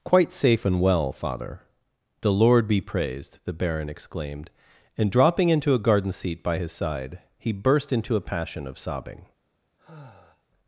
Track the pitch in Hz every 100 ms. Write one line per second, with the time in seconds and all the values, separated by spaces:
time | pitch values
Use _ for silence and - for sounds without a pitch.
0 | - 185 175 - 131 113 98 92 92 90
1 | 69 - 73 60 58 - _ _ _ _
2 | _ _ 107 98 113 120 107 101 - 95
3 | 73 65 - - - 80 90 78 76 76
4 | - 90 73 73 73 _ _ _ _ -
5 | 104 120 147 170 170 160 147 127 110 104
6 | 95 - 92 80 87 85 85 - 85 71
7 | 65 85 _ _ 113 101 127 143 - 117
8 | - 110 - 90 82 - 67 - - 71
9 | - - 87 _ _ _ _ _ _ 160
10 | 135 98 90 _ _ _